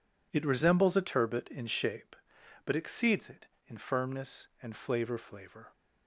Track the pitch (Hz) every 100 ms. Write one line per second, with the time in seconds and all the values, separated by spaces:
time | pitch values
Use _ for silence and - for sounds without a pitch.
0 | _ _ _ 156 147 127 165 180 185 190
1 | 185 131 113 120 - 196 117 - 113 110
2 | - - _ _ - - - 147 - -
3 | 233 208 - 139 - _ _ 113 - 127
4 | 131 135 131 - - _ 120 107 - 120
5 | 113 117 - 104 95 110 113 _ _ _